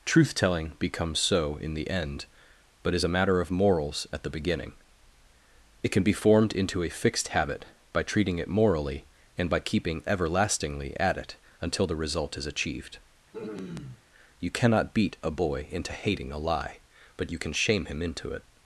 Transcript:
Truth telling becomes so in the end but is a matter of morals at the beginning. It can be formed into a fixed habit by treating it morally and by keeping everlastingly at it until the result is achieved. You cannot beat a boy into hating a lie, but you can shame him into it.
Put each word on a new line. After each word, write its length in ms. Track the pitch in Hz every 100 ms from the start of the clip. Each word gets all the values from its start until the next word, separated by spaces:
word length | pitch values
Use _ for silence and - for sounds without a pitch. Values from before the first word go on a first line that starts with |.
Truth 300 | - 165 143
telling 380 | - 95 87 78 -
becomes 400 | 87 - 82 76
so 380 | - - 73 73
in 120 | 78
the 160 | 76 -
end 360 | 92 76 71 - - - - _ _
but 120 | 90
is 100 | 87
a 60 | 85
matter 320 | 90 98 90
of 80 | 85
morals 560 | 90 101 85 73 - -
at 140 | 78
the 60 | 73
beginning. 420 | 78 78 78 - - _ _ - _ _ _ _ - _ _
It 80 | -
can 100 | 107
be 120 | 95
formed 400 | 95 110 107 107
into 280 | - 95 90
a 60 | 82
fixed 400 | - 117 - -
habit 380 | 87 76 - - - _
by 100 | 85
treating 360 | 78 107 95 85
it 100 | -
morally 560 | 98 110 80 71 71 - _ - -
and 140 | 87
by 100 | 82
keeping 420 | - 107 87 80 -
everlastingly 920 | 95 82 90 107 - 76 71 69 -
at 200 | 92 80
it 180 | - - - _
until 260 | 85 - 92
the 100 | 78
result 420 | 78 80 73 -
is 80 | 71
achieved. 520 | 71 80 62 - - - _ _ - 107 - 185 165 139 - _ - - _
You 100 | 87
cannot 420 | - 120 107 76
beat 220 | 113 98 -
a 80 | 80
boy 380 | 76 82 69 -
into 220 | 85 73
hating 400 | - 110 95 65
a 40 | 73
lie, 420 | 78 80 - - _ - -
but 160 | - 82
you 80 | 82
can 140 | 82
shame 340 | 76 - 104 73
him 160 | 78
into 280 | 85 - -
it. 140 | - - _